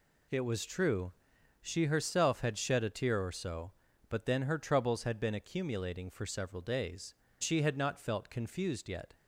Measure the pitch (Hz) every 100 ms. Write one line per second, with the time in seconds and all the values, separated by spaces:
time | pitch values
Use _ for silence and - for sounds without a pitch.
0 | _ _ _ 131 123 113 - - 180 98
1 | 90 - _ _ _ _ - 165 156 156
2 | - 180 156 120 120 110 - 127 110 -
3 | 127 107 92 - 92 82 85 - _ _
4 | _ 113 - 131 135 160 - 143 120 113
5 | 120 110 110 104 - 180 180 104 90 87
6 | 90 - 104 - 92 95 87 131 90 90
7 | - _ _ _ - 165 151 135 143 -
8 | - 107 - 123 113 - 190 117 - 87
9 | - -